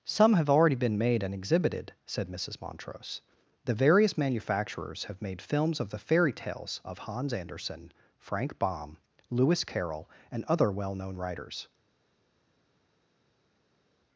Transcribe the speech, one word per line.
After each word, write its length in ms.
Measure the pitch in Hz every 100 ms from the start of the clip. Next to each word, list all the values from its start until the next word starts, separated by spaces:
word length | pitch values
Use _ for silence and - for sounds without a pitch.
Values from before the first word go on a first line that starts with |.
"Some 280 | - - 220
have 160 | 196 147
already 260 | 143 165
been 220 | 127 120 104
made 240 | 117 117
and 100 | 95
exhibited," 600 | 98 98 170 170 92 92 - -
said 200 | - 90
Missus 320 | 90 - -
Montrose. 640 | 87 82 - - - - _ _ _ _
"The 100 | -
various 420 | 110 135 190 214 -
manufacturers 880 | 139 117 - 101 107 - 85 90
have 180 | - 95
made 220 | 101 95
films 360 | - 147 156 156
of 120 | 113
the 80 | 107
fairy 340 | - 165 165
tales 480 | - - - - -
of 160 | - 92
Hans 340 | - 107 139
Andersen, 580 | 110 82 80 - 80 85 _ _ _
Frank 400 | - 101 143 -
Baum, 400 | 95 80 73 80 _ _ _
Lewis 340 | 123 135 170
Carroll 460 | - 104 87 78 - - _
and 140 | 123 -
other 260 | 165 110
well 220 | 98 98
known 240 | 98 95 92
writers." 500 | 90 82 65 - - _ _ _ _ _ _ _ _ _ _ _ _ _ _ _ _ _ _ _ _ _ _ _ _